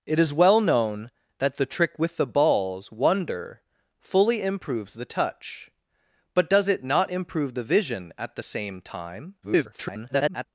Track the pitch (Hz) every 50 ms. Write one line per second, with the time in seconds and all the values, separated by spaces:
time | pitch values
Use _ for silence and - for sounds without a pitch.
0 | _ - 160 156 165 143 143 147 175 185 214 226 220 185 139 120 113 107 107 104
1 | 110 120 _ _ _ _ _ _ 135 139 - - 139 - - - 170 156 - -
2 | 160 170 - - 147 127 101 143 147 160 135 104 95 95 95 95 95 - 110 107
3 | 127 160 190 196 175 - - 87 85 87 - _ _ _ _ _ _ _ _ _
4 | - - - 190 202 220 240 220 185 190 196 190 - - 131 113 104 - - 113
5 | 123 _ - 190 151 104 - _ - - - - - _ _ _ _ _ _ _
6 | _ _ _ _ _ _ _ 180 170 - 190 202 190 190 190 - 127 131 139 165
7 | 185 - 180 185 180 - - 165 147 131 120 123 117 113 160 208 190 139 120 95
8 | 90 82 - - 113 - _ - 110 - - 113 104 101 95 92 _ - - 90
9 | 85 85 87 101 143 180 202 _ - 98 110 170 135 - - - - - 101 107
10 | 113 - - 139 139 147 - 120 127 _